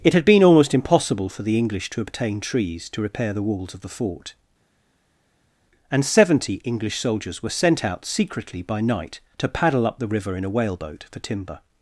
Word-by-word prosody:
It 165 - +6
had 180 -2 +4
been 205 -2 +9
almost 155 -6 +8
impossible 135 - +2
for 100 - -11
the 110 +1 0
English 105 -5 -2
to 115 - -5
obtain 110 -1 -5
trees 95 -7 -4
to 110 - -6
repair 105 +1 -4
the 105 0 -4
walls 100 -4 -5
of - - -17
the - - -13
fort, - - -7 1.6
and 135 +1 +2
seventy 145 - +4
English 115 -3 -4
soldiers 110 -7 -4
were 115 - -5
sent 170 -3 +2
out 90 - -5
secretly 90 - -4
by 105 +4 -5
night 115 0 -3 0.2
to - - -1
paddle 135 -9 +1
up 115 - -3
the 115 - -4
river 105 -3 -4
in 95 +1 -5
a - - -5
whaleboat 95 -9 -4
for - - -13
timber. 95 -2 -8
110 Hz, 195 wpm, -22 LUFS, 100-135 Hz, 1.6 s, been